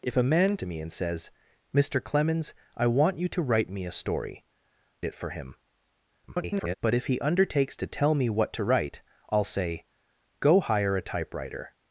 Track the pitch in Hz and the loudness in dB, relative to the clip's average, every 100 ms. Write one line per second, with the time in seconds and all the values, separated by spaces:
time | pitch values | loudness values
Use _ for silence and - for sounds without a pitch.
0 | 127 131 123 160 196 208 90 80 80 - | 0 2 4 4 2 0 -4 -6 -6 -2
1 | 87 85 - _ _ _ _ 143 139 131 | -2 -2 -8 _ _ _ _ 2 2 0
2 | - 147 151 165 160 - _ - 120 120 | 0 0 2 0 -4 -10 _ 0 2 4
3 | 165 - 175 - 135 113 - 98 90 - | 2 2 -4 -2 2 2 2 -4 -4 -4
4 | - 80 52 50 _ _ _ _ _ _ | -2 -2 -4 -10 _ _ _ _ _ _
5 | 85 - 82 85 65 - _ _ _ _ | -6 -4 -8 -6 -10 -14 _ _ _ _
6 | _ _ - - 170 196 175 - 113 120 | _ _ -8 -6 -4 -4 -4 -2 0 0
7 | - 127 143 175 190 143 139 - - - | 0 -2 0 0 2 2 -2 -4 -8 0
8 | 147 151 123 107 110 - 104 127 73 - | 2 2 2 0 -2 -2 0 0 0 -8
9 | _ _ - 107 104 - 87 82 _ _ | _ _ -2 0 0 -2 -2 -4 _ _
10 | _ _ _ _ 143 185 - 107 101 98 | _ _ _ _ 4 4 4 0 2 0
11 | - 87 82 78 67 67 - _ _ | -2 -4 -4 -6 -6 -8 -12 _ _